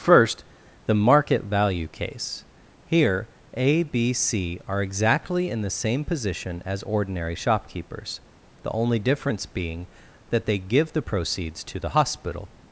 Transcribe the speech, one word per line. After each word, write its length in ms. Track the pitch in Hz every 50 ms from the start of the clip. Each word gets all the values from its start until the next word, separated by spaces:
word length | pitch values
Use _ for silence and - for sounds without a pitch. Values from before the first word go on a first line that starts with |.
"First, 420 | - 170 180 143 117 113 - - - - - - - - - - -
the 80 | - 110
'market 480 | 104 104 117 139 147 139 - 139 113 -
value' 440 | 101 101 101 104 101 92 87 80
case. 560 | 76 - - 95 - - - - - - - - - - - - - - _ -
Here 420 | - 165 170 147 104 92 95 110 - - - - - -
A, 300 | 120 127 139 151 165 170
B, 300 | 143 - 120 117 120 127
C 460 | - - - - 101 90 85 87 87 -
are 140 | - 98 101
exactly 680 | 101 95 98 101 107 110 131 151 - - 180 180 180 -
in 100 | 117 113
the 80 | 104 98
same 340 | - - - 110 117 143 147
position 580 | - 175 143 117 101 87 - - 92 87 87 -
as 180 | 92 98 98 -
ordinary 500 | - 107 104 101 92 95 87 82 82 85
shopkeepers; 880 | - - 127 110 104 - - - 87 76 - - - - - - - - - - - - - - -
the 80 | - -
only 280 | - 110 117 120 120 113
difference 460 | 101 123 143 - - 139 117 98 -
being 440 | - - - 87 82 82 85 90 - - - - - - - - -
that 160 | 120 113 -
they 100 | - 107
give 380 | 98 92 95 113 139 160 160 -
the 80 | 160
proceeds 640 | - - - 92 82 - - - 87 80 80 - -
to 160 | - - 92
the 80 | - 85
Hospital. 600 | - 151 147 - - - - 87 82 85 87 - - - - -